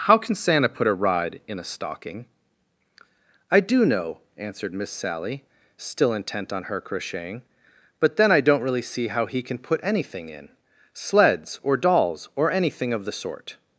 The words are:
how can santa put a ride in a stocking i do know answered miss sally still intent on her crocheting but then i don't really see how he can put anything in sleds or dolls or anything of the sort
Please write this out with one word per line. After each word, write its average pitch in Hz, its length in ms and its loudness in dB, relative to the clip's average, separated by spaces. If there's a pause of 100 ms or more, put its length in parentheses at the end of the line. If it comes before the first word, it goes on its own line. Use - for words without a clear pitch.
how 214 120 6
can 220 160 -4
santa 151 380 2
put - 180 0
a 104 60 4
ride 87 520 0
in 101 140 -8
a 82 40 -12
stocking 85 600 -10 (1300)
i 190 100 6
do 233 240 2
know 90 360 -2 (180)
answered 98 340 -8
miss 98 180 -6
sally 95 540 -8 (320)
still - 380 0
intent 101 400 -6
on 92 100 -6
her 95 160 -6
crocheting 92 640 -8 (580)
but 156 160 2
then 214 160 6
i 160 80 6
don't 135 220 4
really 127 180 0
see 120 280 -4
how 110 180 -2
he 127 160 -4
can 120 160 -8
put 156 260 -2
anything 117 460 -4
in 73 180 -16 (460)
sleds 135 680 2
or 139 140 2
dolls 123 580 2
or 147 160 0
anything 147 440 0
of 101 100 -4
the 101 80 -4
sort - 460 -10 (200)